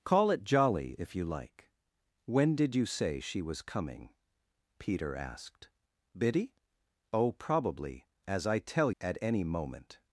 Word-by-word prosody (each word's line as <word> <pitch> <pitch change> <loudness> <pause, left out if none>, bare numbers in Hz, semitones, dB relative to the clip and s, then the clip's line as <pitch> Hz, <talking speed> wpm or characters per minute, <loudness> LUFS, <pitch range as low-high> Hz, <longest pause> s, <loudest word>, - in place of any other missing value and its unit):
"Call 200 +3 +6
it - - +1
jolly 110 - +4
if - - -9
you 90 -1 -2
like. 80 -3 -8 0.6
When 140 +6 +5
did 145 -4 +2
you 125 -2 +4
say 75 -8 -1
she - - -4
was 80 -1 -6
coming?" - - -7 0.7
Peter 80 -8 -3
asked. 65 -2 -10 0.5
"Biddy? 170 - +1 0.6
Oh 115 +2 +4
probably, 75 - -2 0.2
as 95 +1 -2
I 110 0 +3
tell 155 +4 +2
at 90 -1 -3
any 110 -4 +1
moment." 80 -6 -6
110 Hz, 140 wpm, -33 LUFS, -, 0.7 s, Call